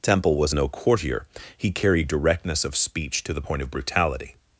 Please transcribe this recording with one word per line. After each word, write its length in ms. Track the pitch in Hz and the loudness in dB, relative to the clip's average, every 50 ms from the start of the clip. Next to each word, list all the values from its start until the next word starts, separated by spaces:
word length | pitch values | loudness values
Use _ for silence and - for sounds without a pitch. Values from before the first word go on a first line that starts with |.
Temple 340 | - - 101 95 90 87 76 | 4 4 2 4 4 4 4
was 180 | 73 76 71 | 4 2 2
no 160 | 73 73 69 | 2 0 0
courtier. 580 | 67 - - - 123 120 101 87 69 60 - - _ _ - - - - | 0 -2 0 2 2 2 2 2 -4 -4 -6 -6 _ _ -18 -18 -18 -10
He 140 | _ - 104 | _ -4 -2
carried 360 | 90 - - 98 92 85 78 | -2 2 2 4 4 4 2
directness 560 | 71 80 73 73 80 87 87 - 87 78 - - | 0 0 2 2 2 2 2 -2 -4 -4 -2 -4
of 120 | 71 69 | -4 -2
speech 480 | - - - _ 80 78 67 - - - | -4 -4 -2 _ -6 -6 -4 -6 -6 -4
to 100 | - 80 | -4 -6
the 80 | 73 | -6
point 240 | 71 - 78 71 | -4 -4 -4 -4
of 80 | 67 67 | -4 -6
brutality. 680 | 71 69 65 - - 92 85 78 67 65 64 - - _ _ _ _ | -6 -6 -8 -2 0 0 0 0 0 -4 -10 -14 -16 _ _ _ _